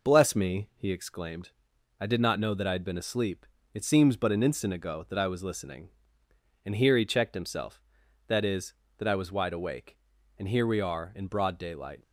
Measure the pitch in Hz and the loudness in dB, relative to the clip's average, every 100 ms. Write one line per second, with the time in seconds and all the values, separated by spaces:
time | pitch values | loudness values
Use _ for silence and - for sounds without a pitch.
0 | - 151 143 107 92 95 107 _ 98 90 | 8 6 6 2 0 -2 -6 _ -4 -4
1 | - - 82 82 90 _ _ _ _ _ | -8 -10 -10 -10 -14 _ _ _ _ _
2 | 104 117 117 101 107 98 98 92 90 87 | -2 2 2 2 0 0 -2 -2 -4 -6
3 | - 120 110 85 - _ _ 110 - 151 | -6 -4 -4 -4 -14 _ _ -10 2 6
4 | 147 113 113 104 131 151 104 90 87 80 | 6 6 2 4 2 0 -4 -4 -6 -8
5 | - 98 95 90 95 85 71 67 - _ | -6 -2 -2 -2 -8 -8 -12 -16 -18 _
6 | _ _ _ _ _ _ 101 104 131 123 | _ _ _ _ _ _ -8 2 4 4
7 | 110 123 117 95 87 - 55 - _ _ | 2 0 0 -4 -8 -8 -10 -14 _ _
8 | _ _ _ 110 101 95 - _ _ _ | _ _ _ 0 0 -2 -6 _ _ _
9 | 107 98 90 98 90 85 87 62 - _ | -2 -2 -2 -2 -2 -4 -6 -8 -12 _
10 | _ _ _ - 98 120 117 107 95 82 | _ _ _ -10 -2 0 2 2 0 -4
11 | 85 104 95 104 95 85 87 78 69 71 | -8 -10 -6 -2 -2 -2 -10 -10 -12 -14
12 | _ | _